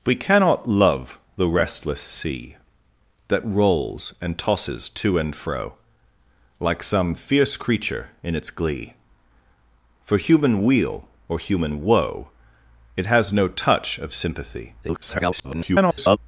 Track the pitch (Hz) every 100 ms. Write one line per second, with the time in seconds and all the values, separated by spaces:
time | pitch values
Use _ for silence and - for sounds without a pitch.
0 | - 123 - 202 185 - 123 101 95 69
1 | 64 - _ - 90 85 82 - 76 71
2 | - - 82 65 62 - _ _ _ _
3 | _ _ - 98 113 98 101 82 58 50
4 | - - 87 82 - 101 - 58 - -
5 | 107 87 78 71 - 67 52 - _ _
6 | _ _ _ _ _ _ 85 85 - 101
7 | 87 82 - 139 139 - - 113 - 58
8 | - _ 87 80 - - 82 65 57 _
9 | _ _ _ _ _ _ _ _ _ _
10 | - 101 - 160 143 104 110 131 69 52
11 | - _ - 82 - 95 80 73 85 113
12 | 62 - - _ _ _ _ _ _ -
13 | 95 120 98 101 92 - - 107 - -
14 | 71 - 85 73 69 64 57 - - 82
15 | - - 87 - 67 73 85 95 185 -
16 | - -